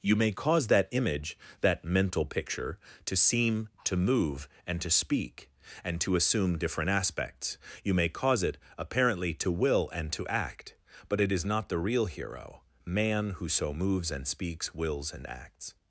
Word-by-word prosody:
You 105 Hz, -, +4 dB
may 110 Hz, 0 st, +3 dB
cause 150 Hz, -, +2 dB
that 100 Hz, -, +5 dB
image 80 Hz, -, -1 dB, 0.2 s
that -, -, +2 dB
mental 95 Hz, +2 st, +1 dB
picture -, -, -5 dB, 0.3 s
to -, -, -2 dB
seem 110 Hz, +2 st, +4 dB, 0.2 s
to 95 Hz, -, +1 dB
move 80 Hz, -, +1 dB, 0.2 s
and 90 Hz, 0 st, -4 dB
to 85 Hz, -, -3 dB
speak -, -, +1 dB, 0.3 s
and 85 Hz, -1 st, -4 dB
to 95 Hz, -, +2 dB
assume 90 Hz, 0 st, +3 dB
different 80 Hz, +2 st, -2 dB
aspects; 95 Hz, -3 st, -1 dB, 0.3 s
you 100 Hz, -, 0 dB
may 85 Hz, -2 st, +3 dB
cause 130 Hz, +5 st, +1 dB
it -, -, -1 dB, 0.2 s
apparently 110 Hz, -9 st, +1 dB
to 90 Hz, -, 0 dB
will 85 Hz, -, +2 dB
and 80 Hz, -3 st, -5 dB
to -, -, -3 dB
act, -, -, -4 dB, 0.3 s
but 100 Hz, +1 st, 0 dB
it 100 Hz, -1 st, +3 dB
is 95 Hz, -2 st, 0 dB
not 105 Hz, 0 st, -1 dB
the -, -, -1 dB
real 110 Hz, +6 st, +1 dB
hero 80 Hz, -, -11 dB, 0.2 s
man 105 Hz, +2 st, 0 dB
who 90 Hz, -, -7 dB
so 75 Hz, -, +1 dB
moves 90 Hz, +1 st, -1 dB
and 70 Hz, -2 st, -6 dB
speaks, 85 Hz, +1 st, -4 dB
wills 75 Hz, -3 st, -4 dB
and -, -, -11 dB
acts. 65 Hz, -, -12 dB
95 Hz, 175 wpm, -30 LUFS, 85-105 Hz, 0.3 s, that